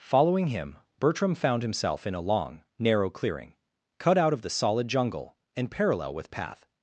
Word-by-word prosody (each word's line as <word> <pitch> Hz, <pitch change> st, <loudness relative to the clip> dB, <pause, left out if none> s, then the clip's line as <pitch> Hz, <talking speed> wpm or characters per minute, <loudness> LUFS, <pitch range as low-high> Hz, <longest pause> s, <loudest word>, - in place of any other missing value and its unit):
Following 175 Hz, +7 st, +4 dB
him, 75 Hz, -, -5 dB, 0.2 s
Bertram 170 Hz, +6 st, +3 dB
found 125 Hz, -6 st, +1 dB
himself 110 Hz, -1 st, -2 dB
in 95 Hz, -, -3 dB
a 90 Hz, -, -5 dB
long, 95 Hz, -4 st, -2 dB, 0.2 s
narrow 110 Hz, -4 st, +3 dB
clearing 90 Hz, -, -6 dB, 0.4 s
cut 180 Hz, +2 st, +5 dB
out 155 Hz, -3 st, +5 dB
of 135 Hz, -, -5 dB
the -, -, -7 dB
solid 120 Hz, +3 st, +1 dB
jungle 125 Hz, -2 st, -2 dB, 0.2 s
and 125 Hz, 0 st, -3 dB
parallel 205 Hz, +1 st, 0 dB
with -, -, -10 dB
path. -, -, -9 dB
120 Hz, 175 wpm, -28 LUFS, 105-155 Hz, 0.4 s, cut